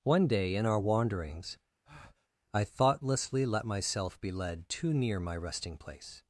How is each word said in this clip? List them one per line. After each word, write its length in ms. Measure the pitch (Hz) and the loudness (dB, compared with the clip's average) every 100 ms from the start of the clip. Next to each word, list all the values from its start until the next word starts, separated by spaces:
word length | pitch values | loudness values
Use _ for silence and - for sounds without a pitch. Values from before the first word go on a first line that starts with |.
One 220 | 131 175 | 4 4
day, 300 | 170 107 92 | 4 4 2
in 100 | 98 | 2
our 140 | 110 107 | 2 2
wanderings, 800 | 101 110 117 95 78 78 - - _ _ _ - - _ _ _ _ | 4 4 2 0 -4 -8 -12 -16 _ _ _ -20 -20 _ _ _ _
I 80 | 104 | -2
thoughtlessly 800 | 104 - 131 139 135 131 - 131 | -2 4 4 4 0 0 0 0
let 200 | 131 107 | 0 0
myself 560 | 113 101 - 107 92 - | 0 -2 -2 -2 -4 -4
be 100 | 98 | -6
led 380 | 92 90 85 85 | -4 -4 -6 -8
too 240 | - 165 | -4 0
near 260 | 147 123 98 | 2 2 0
my 160 | 87 | -2
resting 420 | 85 85 - 85 80 | -4 -6 -6 -8 -10
place. 420 | - 73 - - | -12 -14 -16 -18